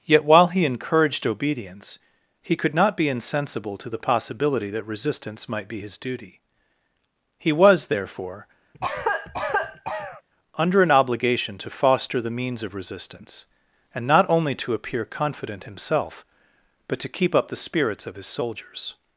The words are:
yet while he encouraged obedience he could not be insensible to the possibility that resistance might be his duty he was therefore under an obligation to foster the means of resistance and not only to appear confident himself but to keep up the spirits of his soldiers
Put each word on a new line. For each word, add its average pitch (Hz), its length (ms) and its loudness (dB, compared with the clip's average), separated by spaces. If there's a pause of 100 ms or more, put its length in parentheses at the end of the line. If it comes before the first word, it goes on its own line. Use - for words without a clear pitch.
yet 151 200 6
while 160 220 8
he 180 180 2
encouraged 143 600 0
obedience 107 720 -4 (420)
he - 140 -2
could 151 180 -2
not 190 240 2
be 156 120 0
insensible 117 680 -4
to - 120 -12
the 110 100 -8
possibility 113 720 0
that 104 160 -6
resistance 110 640 -6
might 107 200 -6
be 110 120 -8
his 101 180 -10
duty 113 420 -10 (1000)
he 160 140 0
was 175 340 8
therefore 98 640 -6 (2000)
under 180 240 4
an 165 100 6
obligation 123 680 4
to - 120 -8
foster 131 520 2
the 113 80 -4
means 120 320 -4
of 95 120 -8
resistance - 720 -10 (480)
and 120 120 -6
not 160 240 6
only 165 260 2
to - 180 -2
appear 123 320 -4
confident 107 580 -6
himself 101 640 -4 (640)
but 127 120 -4
to - 80 -4
keep - 260 0
up 135 140 4
the 120 80 -8
spirits 120 500 -2
of 95 100 -10
his 98 120 -8
soldiers - 680 -6 (200)